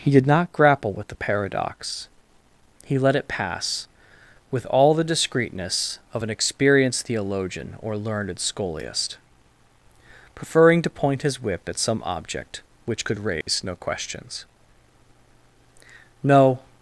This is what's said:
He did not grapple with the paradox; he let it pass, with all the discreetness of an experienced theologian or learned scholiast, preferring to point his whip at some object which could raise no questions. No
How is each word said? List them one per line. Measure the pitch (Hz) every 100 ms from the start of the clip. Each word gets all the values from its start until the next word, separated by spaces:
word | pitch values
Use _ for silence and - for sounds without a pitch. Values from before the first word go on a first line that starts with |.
He | 143
did | 139
not | 131 151 175
grapple | - 147 139 110
with | 95 101
the |
paradox; | - - 104 98 95 82 - - - - _ _ _ _ _ _ _
he | - 135
let | 135
it | 139 -
pass, | - 95 87 - - - _ _ - - _ _
with | 127 -
all | 127 143
the | 156
discreetness | 160 160 - 131 110 92 92 - - - _
of | 113
an | 107
experienced | 104 - - 139 139 131 -
theologian | - 113 98 98 92 82 69 98
or | 113 104
learned | 110 107 98 87
scholiast, | - - 95 78 57 - - - _ _ _ _ _ _ _ _ _ - - -
preferring | - 160 165 170
to | 160
point | - 143 135
his | 147 127
whip | 117 87 -
at | -
some | - 110 -
object | 85 - - - - _ _ -
which | 110
could | - 107 104
raise | 80 - -
no | 101
questions. | 87 - - - - - - - _ _ _ _ _ _ _ _ _ _ _ _ - - - _ _
No | 139 139 135 127 - _